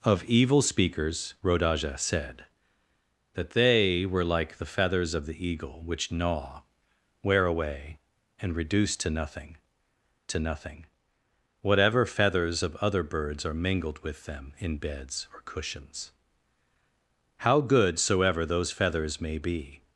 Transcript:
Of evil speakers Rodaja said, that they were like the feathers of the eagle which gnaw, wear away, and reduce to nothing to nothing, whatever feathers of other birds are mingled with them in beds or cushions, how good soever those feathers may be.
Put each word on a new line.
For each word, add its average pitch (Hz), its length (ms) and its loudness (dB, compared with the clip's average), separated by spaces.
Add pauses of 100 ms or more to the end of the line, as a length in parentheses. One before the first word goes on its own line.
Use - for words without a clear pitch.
Of 101 200 4
evil 127 400 4
speakers 82 800 -2
Rodaja 82 560 0
said, 69 460 -4 (880)
that 85 160 -6
they 107 520 4
were 92 220 0
like 82 320 0
the 82 80 -8
feathers 90 480 -2
of 78 140 -4
the 82 200 -8
eagle 82 380 -8
which 85 260 -6
gnaw, 82 520 -4 (580)
wear 98 240 2
away, 76 540 -4 (400)
and 90 160 -4
reduce 90 420 0
to - 140 -4
nothing 78 460 -6 (680)
to 90 140 -4
nothing, 78 460 -8 (760)
whatever 104 460 6
feathers 87 560 2
of 85 140 -4
other 98 260 0
birds 76 420 -6
are 80 80 -4
mingled 82 460 -2
with - 260 -10
them 69 340 -12
in 80 200 -4
beds 71 560 -8
or - 80 -18
cushions, - 720 -12 (1300)
how 127 200 4
good 110 400 4
soever 92 460 2
those 85 260 0
feathers 80 480 -2
may 78 180 -6
be. 76 440 -6 (160)